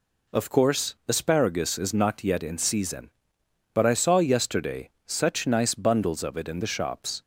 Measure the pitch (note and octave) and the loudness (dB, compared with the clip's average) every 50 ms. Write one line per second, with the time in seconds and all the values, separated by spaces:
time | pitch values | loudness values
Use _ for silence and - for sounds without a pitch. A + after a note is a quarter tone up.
0 | _ _ _ _ _ _ - A2+ - - - C#3 B2+ C3+ C#3+ - - - - _ | _ _ _ _ _ _ -4 -4 -4 2 2 4 4 4 2 0 -4 -6 -8 _
1 | _ - A#2 - - - D#3+ D#3 C3 G2 E2 F2 D#2+ - - - F2+ F#2+ G#2+ G#2 | _ -4 -4 -2 2 2 2 4 2 2 0 -2 -2 -2 -4 -4 -4 -2 2 2
2 | G#2 G#2 - - - F#2+ F2+ F2 E2+ D#2 E2+ E2 - - A#2 G#2+ F#2+ E2+ D2+ C2 | 2 2 0 -2 -2 -2 -2 0 -2 -6 -6 -4 -4 -2 -2 -2 -4 -4 -6 -10
3 | B1 - _ _ _ _ _ _ _ _ _ _ _ _ _ A2+ A2 A#2 A#2+ - | -14 -18 _ _ _ _ _ _ _ _ _ _ _ _ _ 4 4 4 4 2
4 | - E3+ F3+ F#3 F3 C3+ B2 A#2+ - - - F#2 D2 C#2+ C2 B1+ C2 _ _ _ | 2 4 4 4 4 4 2 2 2 0 -2 -2 -2 -2 -6 -6 -12 _ _ _
5 | _ - - - D3+ - - - - C3+ A#2+ A2+ A#2 A2+ - - F#2+ A2+ A#2 A2+ | _ -10 -4 -2 -2 0 -2 -2 -2 0 2 2 2 0 -2 0 2 2 2 4
6 | F#2+ F2 D#2+ - F2 D2 C#2 E2 D#2+ E2 D#2+ F2 A2 - - - E2+ C2+ B1 _ | 2 0 -2 -2 -6 -6 -6 -6 -8 -6 -6 -6 -4 -6 -4 -4 -4 -4 -6 _
7 | - - - - _ | -8 -10 -10 -8 _